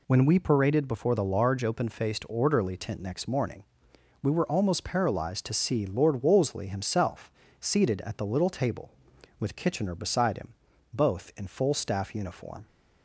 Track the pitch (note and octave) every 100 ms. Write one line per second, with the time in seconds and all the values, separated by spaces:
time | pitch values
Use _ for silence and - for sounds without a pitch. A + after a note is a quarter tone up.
0 | - B2+ C3+ F#3 E3+ C#3+ C#3 D3+ C#3 A2+
1 | B2 A2 G2 F#2+ A#2+ C3 A2+ A2+ A#2 -
2 | A2 G#2 - A2+ C#3 C#3 F#2 F#2 - G2
3 | F#2+ F2+ - D#2+ G#2 C2+ - _ _ -
4 | _ _ C3+ E3 - D#3+ G3+ F3 - F3+
5 | F3 F#2 E2 G2 - A#2 - A#2+ F#2+ G#2
6 | D#3+ C3 C#3 G3 C3 F#2 F#2 G2 - F3+
7 | D#3 - - _ _ _ - G#3 E3+ G2+
8 | G2+ - G2+ B2+ F#3 - B2+ - - _
9 | - - - _ G#2+ - - - G2+ F2
10 | G2+ - A#2 G2 - - _ _ _ A2+
11 | C#3+ F2+ - - G2 - C3 D3 - G2+
12 | F#2+ G#2+ F#2 - G1+ - - _ _ _